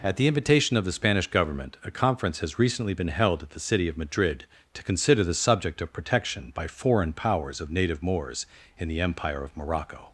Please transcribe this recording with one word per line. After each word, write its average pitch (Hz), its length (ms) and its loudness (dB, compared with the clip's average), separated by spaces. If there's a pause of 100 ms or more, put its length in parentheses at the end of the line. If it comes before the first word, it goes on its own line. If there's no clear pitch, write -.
At 95 120 0
the 127 100 2
invitation 147 520 4
of 98 80 2
the 92 60 -2
Spanish 101 360 2
Government, 73 560 0
a 90 80 -10
conference 120 480 0
has 82 180 -6
recently 117 380 0
been 85 140 -2
held 85 340 0
at - 80 -16
the - 80 -14
city 92 280 0
of 78 120 -4
Madrid 80 460 -2 (280)
to - 80 -14
consider 104 420 4
the 85 120 0
subject 95 440 2
of 85 140 -8
protection - 640 -2
by - 120 -6
foreign 101 460 2
powers 78 480 -2
of 76 100 -8
native 82 320 0
Moors 82 440 -4 (320)
in 85 100 -6
the 80 140 -2
Empire 80 420 -2
of 69 140 -12
Morocco. 73 560 -6